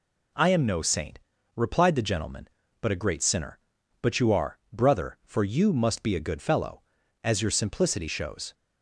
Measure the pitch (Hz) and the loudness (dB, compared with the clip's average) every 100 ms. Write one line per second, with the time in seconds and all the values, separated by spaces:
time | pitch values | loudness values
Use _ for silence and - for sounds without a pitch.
0 | _ _ _ - 170 180 120 87 76 - | _ _ _ 0 4 4 2 0 0 -2
1 | 73 - _ _ _ - 117 - 180 139 | -4 -14 _ _ _ -2 0 4 4 2
2 | 107 87 76 65 - _ _ _ 113 92 | 0 -2 -4 -12 -16 _ _ _ -4 0
3 | 101 78 - 92 67 - _ _ _ _ | -2 0 0 -2 -4 -14 _ _ _ _
4 | 120 - 117 98 71 - _ 107 127 113 | -2 2 4 4 0 -8 _ 2 4 4
5 | 67 - _ 117 101 127 214 143 113 - | -2 -10 _ -2 0 2 2 2 0 0
6 | 113 87 80 76 - 147 53 - _ _ | -2 -2 -2 -6 -2 -2 -2 -10 _ _
7 | _ _ 113 110 110 - 104 - 180 - | _ _ -2 0 0 -2 -4 -2 -2 -2
8 | 80 - 76 50 - _ _ _ | -6 -8 -8 -10 -16 _ _ _